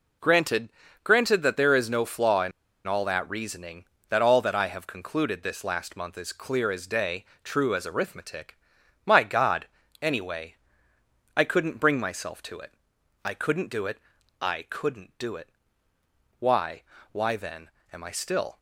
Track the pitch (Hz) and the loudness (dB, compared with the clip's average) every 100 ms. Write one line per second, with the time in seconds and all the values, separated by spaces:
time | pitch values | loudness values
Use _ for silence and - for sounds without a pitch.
0 | _ _ 160 170 156 113 117 _ - _ | _ _ 4 4 4 -2 -2 _ -20 _
1 | - 226 233 202 139 120 143 135 113 117 | 4 4 6 2 2 4 4 4 2 -2
2 | 117 - 113 98 92 - _ _ 95 101 | -2 2 4 4 2 -8 _ _ -2 -2
3 | 98 92 87 107 110 85 87 85 _ _ | 0 -2 -2 -6 -6 -10 -12 -16 _ _
4 | _ 110 117 127 113 101 95 92 - 90 | _ 4 6 6 4 0 -2 -4 -12 -14
5 | - 156 143 92 95 - 98 87 - 98 | -6 -2 -2 -2 -6 -6 -4 -4 -6 -10
6 | 87 87 87 - - 131 110 92 90 113 | -10 -8 -12 -12 -2 0 0 -2 -2 -2
7 | 95 90 _ _ - 143 135 92 85 101 | 0 -4 _ _ -4 0 0 0 -2 -4
8 | 190 90 - 80 - _ _ _ _ _ | -4 -8 -14 -14 -14 _ _ _ _ _
9 | - 165 110 117 123 85 - _ _ _ | 4 4 6 0 2 0 -4 _ _ _
10 | 156 127 90 82 82 _ _ _ _ _ | -2 -2 -4 -8 -10 _ _ _ _ _
11 | _ _ _ - 156 180 160 117 151 139 | _ _ _ -2 2 2 0 0 2 2
12 | 98 87 87 82 - 87 - _ _ _ | -2 -6 -10 -10 -12 -12 -14 _ _ _
13 | _ _ 196 202 - 156 139 113 98 - | _ _ -10 -4 -2 -2 -2 -4 -4 -8
14 | _ _ _ _ 92 85 - - 147 120 | _ _ _ _ -4 -4 -8 -4 -4 -4
15 | 92 _ 120 85 - _ _ _ _ _ | -20 _ -8 -8 -12 _ _ _ _ _
16 | _ _ _ _ 120 120 82 85 _ - | _ _ _ _ 2 2 0 -8 _ -20
17 | - 104 110 110 92 80 80 _ _ 87 | -14 -2 -2 -2 -8 -12 -18 _ _ -14
18 | 85 - - 180 - - | -10 -10 -4 -2 -4 -8